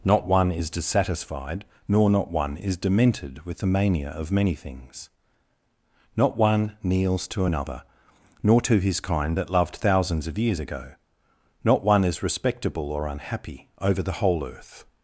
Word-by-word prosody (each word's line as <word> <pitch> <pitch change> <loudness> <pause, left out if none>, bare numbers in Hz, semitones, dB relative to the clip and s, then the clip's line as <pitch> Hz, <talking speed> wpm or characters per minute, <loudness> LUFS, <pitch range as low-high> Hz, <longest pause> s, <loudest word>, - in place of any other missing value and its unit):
Not 105 +1 +4
one 95 0 +4
is 85 -2 -4
dissatisfied 80 +1 -2 0.2
nor 105 0 +5
not 100 -3 +2
one 75 -3 -2
is 95 0 -3
demented 95 - +1
with 85 - -8
the - - -2
mania 95 -6 +1
of 80 +2 -8
many 100 -3 +2
things. 65 -2 -14 1.1
Not - - +2
one 105 -1 +2
kneels 95 -1 0
to 95 -4 -1
another 80 -6 -3 0.6
nor 115 +3 +6
to 110 -4 +4
his 95 -1 0
kind 80 -2 -2
that - - -3
loved 90 -1 +1
thousands 90 -5 +1
of 80 - -7
years 110 -8 0
ago. 75 - -8 0.7
Not - - +4
one 105 -2 +5
is 90 -2 -2
respectable 75 -3 -2
or 75 0 -3
unhappy, 70 -1 -9
over 95 -1 +1
the 95 - -3
whole 85 -4 0
earth." - - -15
90 Hz, 160 wpm, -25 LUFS, 80-100 Hz, 1.1 s, nor